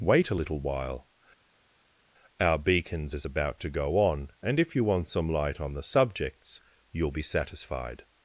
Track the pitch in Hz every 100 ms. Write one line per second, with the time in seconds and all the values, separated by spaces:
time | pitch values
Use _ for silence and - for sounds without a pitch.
0 | 85 143 180 92 76 76 69 67 67 65
1 | _ _ _ _ _ _ _ _ _ _
2 | _ _ _ - 90 80 76 90 - 85
3 | 76 76 73 69 71 - 80 76 71 90
4 | 101 73 71 _ 107 143 165 139 110 92
5 | 87 92 82 80 73 - 71 71 - 139
6 | 127 - 69 _ - - _ _ _ 82
7 | 78 73 - 85 73 - - 65 60 58
8 | - _